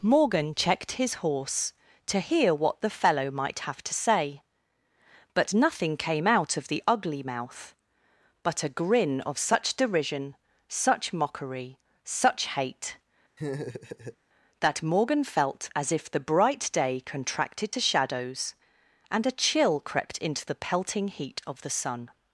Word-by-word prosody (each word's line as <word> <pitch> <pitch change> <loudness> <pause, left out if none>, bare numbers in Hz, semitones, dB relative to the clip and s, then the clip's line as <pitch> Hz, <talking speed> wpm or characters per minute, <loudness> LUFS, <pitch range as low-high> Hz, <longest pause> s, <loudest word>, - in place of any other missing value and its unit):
Morgan 220 - +4
checked 180 +4 +1
his 255 -2 0
horse 140 -5 -1 0.3
to 195 -1 +1
hear 320 - +4
what 155 0 0
the 215 - +1
fellow 140 -9 +3
might 135 0 -4
have 145 -2 -7
to - - -4
say, 145 -11 +2 0.9
but - - +2
nothing 210 - +3
came 160 +1 -1
out 210 -9 +4
of 145 - -6
the 150 - -1
ugly 180 -11 +1
mouth 125 -2 -9 0.7
but 165 -2 0
a 150 - -1
grin 170 - +2
of 145 0 -6
such 230 - +2
derision, 150 - 0 0.3
such 260 -5 +1
mockery, 130 -5 -5 0.3
such - - +2
hate, 135 -2 -4 1.6
that - - +2
Morgan 215 - +2
felt 140 - -1
as 145 0 0
if 160 -2 -2
the - - -2
bright 225 - +3
day 130 0 +1
contracted 150 - -4
to 255 - -3
shadows 130 - +1 0.6
and 220 +5 0
a 260 - +3
chill 255 - +4
crept - - -3
into 150 -4 -3
the - - -7
pelting 190 +3 -1
heat 145 -8 -8
of 140 -2 -10
the 145 - -9
sun. 120 -2 -3
155 Hz, 140 wpm, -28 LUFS, 140-215 Hz, 1.6 s, Morgan